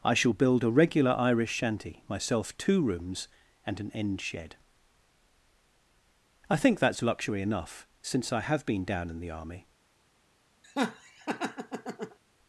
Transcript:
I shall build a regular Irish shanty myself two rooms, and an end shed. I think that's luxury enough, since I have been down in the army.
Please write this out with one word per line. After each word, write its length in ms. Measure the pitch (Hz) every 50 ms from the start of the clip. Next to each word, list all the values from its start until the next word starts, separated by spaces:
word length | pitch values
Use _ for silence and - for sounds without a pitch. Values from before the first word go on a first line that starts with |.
| -
I 100 | 113 120
shall 200 | - - 123 110
build 300 | - 139 127 127 123 120
a 80 | 113
regular 400 | 113 139 170 170 - 160 135 127
Irish 400 | 127 110 123 123 123 113 117 110
shanty 520 | - - 127 113 107 98 - - - - -
myself 500 | - 107 98 - - 123 113 101 - -
two 240 | - - - 196 190
rooms, 460 | 156 113 90 85 85 92 95 - - - _ _ _ _ _ _ _
and 140 | 110 104 -
an 120 | 104 104 -
end 260 | 113 104 101 95 92
shed. 360 | - - - 87 82 76 - _ _ _ _ _ _ _ _ _ _ _ _ _ _ _ _ _ _ _ _ _ _ _ _ _ _ _ _ _ _ _ _ _ _ _ _ _ - -
I 80 | -
think 220 | 156 - 269 208 -
that's 240 | 135 120 - - 127
luxury 380 | 117 107 - - - 107 98
enough, 460 | 95 104 110 92 82 - - - - _ _ _
since 320 | - - - 131 117 - 127
I 80 | 110
have 240 | 101 - 151 147 -
been 180 | - 113 95 92
down 260 | - 101 87 85 85
in 80 | 82 85
the 100 | 87 85
army. 380 | 80 80 80 80 87 92 - _ _ _ _ _ _ _ _ _ _ _ _ _ _ _ _ _ _ _ _ - - 277 247 226 - - - - - - - 320 - - 339 - - 277 - - 269 - - 254 - - 226 - - _ _ _ _ _ _